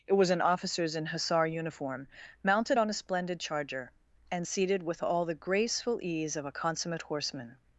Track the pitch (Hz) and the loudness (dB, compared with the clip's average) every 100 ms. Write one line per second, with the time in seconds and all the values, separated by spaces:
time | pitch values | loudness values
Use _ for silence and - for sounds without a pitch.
0 | - 196 180 175 175 180 190 - 165 160 | 4 4 6 4 4 2 -2 -2 -2 -2
1 | 156 160 - 170 160 165 160 - 135 131 | -4 -4 2 2 2 0 -6 -6 -6 -6
2 | 139 - - - 190 202 233 254 214 208 | -10 -18 -20 -2 2 2 4 2 2 -2
3 | - 180 180 175 - 151 143 131 123 _ | -2 -2 0 -4 -2 -4 -2 -6 -8 _
4 | _ _ - 180 170 - 185 196 165 - | _ _ -6 -4 -2 0 2 2 0 -2
5 | - 175 170 156 180 196 233 - - 233 | 0 0 0 -4 0 0 2 -2 -2 -2
6 | 180 160 156 151 139 - 165 165 175 165 | -2 -2 -2 -4 -6 -4 -4 -2 -4 -6
7 | - 151 - 139 120 127 _ | -4 -4 -4 -8 -12 -18 _